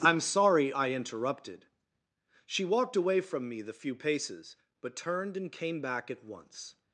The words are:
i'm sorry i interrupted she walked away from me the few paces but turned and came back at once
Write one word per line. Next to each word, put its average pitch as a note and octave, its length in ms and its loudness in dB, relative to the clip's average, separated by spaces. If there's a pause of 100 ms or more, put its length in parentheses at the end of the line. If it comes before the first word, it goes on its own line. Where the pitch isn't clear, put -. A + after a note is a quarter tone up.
i'm E3 160 8
sorry E3 540 4
i C3+ 200 0
interrupted B2 720 -6 (800)
she - 180 -2
walked A#3+ 320 2
away F#3 240 4
from C#3+ 280 -4
me A2+ 140 -8
the G#2+ 120 -10
few C3+ 200 -6
paces B2 640 -4 (240)
but B2+ 160 -8
turned F#3 400 -4
and F#3+ 160 -6
came E3 300 -6
back B2+ 280 -6
at A#2+ 140 -10
once - 520 -16 (180)